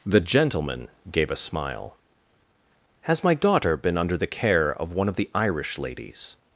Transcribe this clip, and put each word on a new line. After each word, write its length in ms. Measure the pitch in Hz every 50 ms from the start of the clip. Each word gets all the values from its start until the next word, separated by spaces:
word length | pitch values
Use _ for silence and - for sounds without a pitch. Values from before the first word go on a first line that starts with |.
| _
The 140 | 104 92 104
gentleman 680 | 82 - - 135 160 147 - 82 73 69 64 62 60 - _ _ _ 95
gave 180 | - 80 78 73
a 60 | 73
smile. 600 | - - - - 80 71 67 62 52 50 52 - _ _ _ _ _ _ _ _ _ _ _ _ _ _ _ _ _ _ _ _ _
"Has 220 | - - 165 - -
my 120 | 180 165
daughter 400 | 147 - 202 202 151 - 87 80
been 220 | 76 - 90 85
under 200 | 85 87 85 90
the 100 | 85 92
care 480 | - - - - 107 95 82 78 73 -
of 180 | - 82 85
one 160 | 87 92 98 104
of 80 | 92
the 140 | - 101 - -
Irish 440 | 98 110 104 85 73 71 - - -
ladies?" 580 | 69 65 - - 57 - - - - - - _ _ _ _